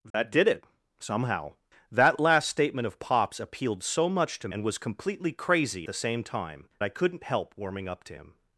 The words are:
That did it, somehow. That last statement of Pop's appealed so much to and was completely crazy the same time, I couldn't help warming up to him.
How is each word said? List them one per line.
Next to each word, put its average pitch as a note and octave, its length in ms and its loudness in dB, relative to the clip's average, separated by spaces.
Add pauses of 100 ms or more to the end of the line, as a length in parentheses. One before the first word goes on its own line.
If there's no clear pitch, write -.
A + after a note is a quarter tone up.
That A2 280 -2
did E3 160 6
it, - 160 0 (360)
somehow. G#2 540 -2 (380)
That B2+ 280 6
last D#3 300 6
statement B2+ 380 0
of - 120 -8
Pop's A2+ 400 0
appealed G#2+ 440 -4
so E3+ 260 2
much F3+ 300 0
to - 100 -6
and G#2 120 -4
was G#2+ 140 0
completely F3 560 -4
crazy A#2 560 0
the G2 60 -8
same A#2 300 -2
time, D#2+ 460 -8 (140)
I G2+ 40 0
couldn't F3 380 -2
help G#2+ 320 -2
warming F#2+ 320 -6
up F2+ 160 -10
to F2 100 -14
him. D#2 220 -18 (220)